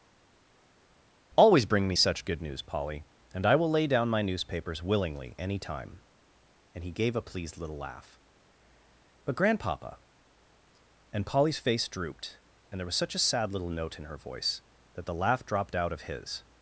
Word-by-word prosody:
Always 215 Hz, -, +10 dB
bring 100 Hz, -1 st, +2 dB
me 95 Hz, -, 0 dB
such 90 Hz, -, +5 dB
good -, -, -4 dB
news, 70 Hz, -4 st, -7 dB
Polly, 75 Hz, +1 st, -6 dB, 0.3 s
and 95 Hz, +3 st, -1 dB
I 130 Hz, -, +8 dB
will 165 Hz, +2 st, +3 dB
lay 155 Hz, 0 st, +3 dB
down 120 Hz, -4 st, +3 dB
my 110 Hz, -1 st, +2 dB
newspapers 85 Hz, -3 st, -4 dB
willingly 85 Hz, -10 st, -2 dB
any 100 Hz, +3 st, -4 dB
time." -, -, -10 dB, 0.7 s
And 90 Hz, -, -11 dB
he 90 Hz, -, -8 dB
gave 115 Hz, +7 st, 0 dB
a 115 Hz, -, 0 dB
pleased 85 Hz, -6 st, -10 dB
little 80 Hz, -3 st, -9 dB
laugh. 70 Hz, 0 st, -13 dB, 1.0 s
"But, -, -, -4 dB
Grandpapa" 210 Hz, +3 st, 0 dB, 1.1 s
and 105 Hz, -1 st, -3 dB
Polly's 140 Hz, +7 st, +2 dB
face 115 Hz, -2 st, +1 dB
drooped, -, -, -9 dB, 0.3 s
and 95 Hz, -, -9 dB
there -, -, -5 dB
was 90 Hz, -, -1 dB
such 175 Hz, +2 st, 0 dB
a 190 Hz, -, +4 dB
sad 110 Hz, -7 st, +2 dB
little 90 Hz, -3 st, -5 dB
note 80 Hz, -1 st, -6 dB
in 75 Hz, -, -13 dB
her 75 Hz, -2 st, -11 dB
voice, -, -, -3 dB, 0.3 s
that -, -, -11 dB
the 90 Hz, -, -6 dB
laugh 120 Hz, +9 st, +1 dB
dropped 100 Hz, -3 st, -2 dB
out 85 Hz, -1 st, 0 dB
of 80 Hz, -, -10 dB
his. -, -, -7 dB
95 Hz, 175 wpm, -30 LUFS, 85-120 Hz, 1.1 s, Always